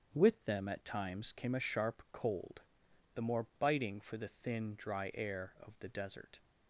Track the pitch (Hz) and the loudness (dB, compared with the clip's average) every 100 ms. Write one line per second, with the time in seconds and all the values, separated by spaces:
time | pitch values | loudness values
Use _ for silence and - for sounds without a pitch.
0 | _ 147 208 220 - 101 98 95 - 107 | _ 8 8 8 -2 0 0 -4 -4 -2
1 | 95 92 107 - 123 127 - - 110 - | -2 -2 -4 -2 -2 0 0 0 0 -2
2 | - - 117 92 - - - _ _ - | -14 -2 0 0 -4 -14 -20 _ _ -20
3 | _ - 117 117 113 - 143 151 113 101 | _ -4 0 0 -2 2 4 4 0 -4
4 | - 113 107 - 127 117 110 104 - 98 | -6 -6 -6 -6 -4 -2 -2 -4 -4 -2
5 | 98 - 107 95 95 - - 101 98 101 | -2 -2 -2 -2 -6 -10 -18 -10 -6 -4
6 | 98 - - - - _ | -4 -8 -12 -20 -20 _